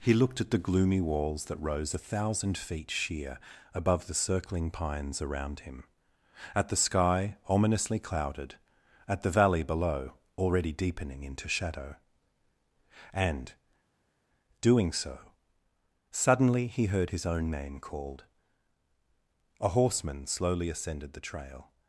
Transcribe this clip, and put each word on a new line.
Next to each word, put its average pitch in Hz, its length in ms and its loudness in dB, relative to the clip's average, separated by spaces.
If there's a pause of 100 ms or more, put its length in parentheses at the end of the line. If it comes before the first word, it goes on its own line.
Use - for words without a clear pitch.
He 117 140 4
looked 123 260 2
at 110 80 -2
the 101 160 2
gloomy 95 340 4
walls 76 460 -2
that 82 160 -8
rose 76 320 -2
a - 100 -6
thousand 104 540 -2
feet - 320 -8
sheer 69 500 -6 (360)
above 87 320 2
the 82 80 -8
circling 87 560 0
pines 73 500 -6
around 71 380 -6
him; 67 240 -14 (720)
at 101 140 0
the - 120 0
sky, 92 560 2 (100)
ominously 107 520 4
clouded; 71 560 -4 (520)
at 98 140 -2
the 101 80 0
valley 92 320 6
below, 78 520 -2 (260)
already 90 320 2
deepening 73 500 -4
into 69 260 -10
shadow. 71 500 -6 (1160)
And, 76 400 -2 (1080)
doing 110 320 6
so, - 280 -8 (920)
suddenly 123 560 4
he 113 220 0
heard 92 240 2
his 90 160 -4
own 82 240 0
name 69 280 -6
called. 69 440 -10 (1400)
A 104 80 0
horseman 82 580 0
slowly 87 420 0
ascended 73 460 -8
the - 140 -12
trail. 67 440 -12 (160)